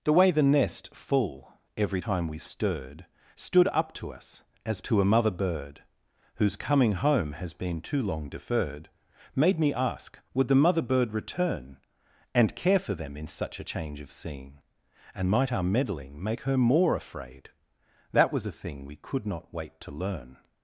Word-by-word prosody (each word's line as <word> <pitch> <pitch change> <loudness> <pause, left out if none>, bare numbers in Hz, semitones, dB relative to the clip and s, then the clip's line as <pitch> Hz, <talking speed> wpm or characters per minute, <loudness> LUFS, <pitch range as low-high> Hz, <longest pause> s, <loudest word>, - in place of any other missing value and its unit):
The 150 - +4
way 185 +3 +7
the 155 -3 +3
nest 140 0 +3
full 120 - -2 0.2
every 100 -3 0
time 90 -3 -1
we 75 0 -7
stirred 70 +6 -2 0.3
Stood 180 +1 +5
up 160 -3 0
to - - -7
us - - -10 0.2
as 110 -3 0
to 110 -4 +2
a 95 - +3
mother 110 +2 +5
bird 85 -7 -4 0.5
Whose 105 -1 +1
coming 135 -6 +3
home 125 - +2
has 85 +1 -6
been 85 -3 -4
too 140 - -2
long 80 -9 -3
deferred, 75 +2 -3 0.4
Made 160 +6 +4
me 150 -3 +3
ask 130 -1 -3
would 135 0 +2
the 135 0 +6
mother 165 0 +4
bird 125 -5 +1
return 95 - -3 0.6
And 120 -3 +4
care 190 +1 +4
for 195 - -3
them 70 -3 -8
in 75 +1 -8
such - - -1
a - - -9
change 75 -2 -6
of 70 - -13
scene 70 0 -5 0.5
And 95 0 -1
might 130 +4 +2
our 90 - 0
meddling 90 - -2
make 110 +4 -3
her 135 0 0
more 145 +8 +4
afraid. 65 0 -12 0.6
That - - +5
was - - 0
a - - -3
thing 70 -2 -10
we 75 +2 -12
could 135 - -5
not 90 -4 -6
wait 80 -2 -8
to - - -9
learn. 75 -7 -6
100 Hz, 180 wpm, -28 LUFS, -, 0.6 s, way